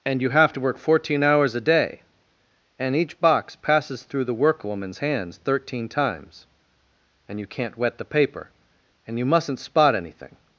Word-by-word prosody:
And 135 -1 -1
you 130 - +1
have 155 +4 +6
to - - -7
work 130 -1 -2
fourteen 155 -2 +1
hours 145 -4 +4
a 120 - -3
day! 160 +6 +2 0.8
And 130 +1 -2
each 160 +1 -2
box 165 -2 +3
passes 150 -4 0
through 135 0 -4
the 125 - -3
workwoman's 105 -8 -1
hands 135 -12 -3
thirteen 125 -4 -3
times! 140 +3 -4 0.8
And 105 +1 -9
you 105 - -7
can't 120 +3 -7
wet 120 0 -2
the - - -9
paper! 150 -2 -1 0.5
And 115 +1 -6
you 125 - -2
mustn't 150 -2 +1
spot 145 +2 +4
anything! 85 -5 -10
135 Hz, 170 wpm, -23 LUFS, 120-150 Hz, 0.8 s, have